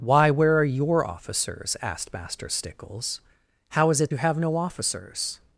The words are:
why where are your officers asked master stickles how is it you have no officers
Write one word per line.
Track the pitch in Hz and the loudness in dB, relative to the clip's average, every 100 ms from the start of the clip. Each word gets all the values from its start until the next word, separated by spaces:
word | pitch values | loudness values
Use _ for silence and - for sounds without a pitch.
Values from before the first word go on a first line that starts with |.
why | 117 143 151 | 4 6 6
where | 143 156 156 | 4 4 4
are | |
your | 147 131 143 165 | 2 0 2 2
officers | - 85 - - - - 87 - | 0 -6 -6 -4 -4 -6 -8 -6
asked | 110 87 - | -6 -6 -8
master | 95 82 - - | -10 -10 -10 -6
stickles | - 87 - - 104 - - _ _ _ _ _ | -6 -8 -14 -14 -8 -8 -8 _ _ _ _ _
how | 156 160 | 2 4
is | 143 | 4
it | 151 | 0
you | 135 | 0
have | 165 156 | 0 0
no | 165 165 | 0 0
officers | 175 - - 92 92 - - - _ | -4 -4 -4 -4 -10 -8 -8 -10 _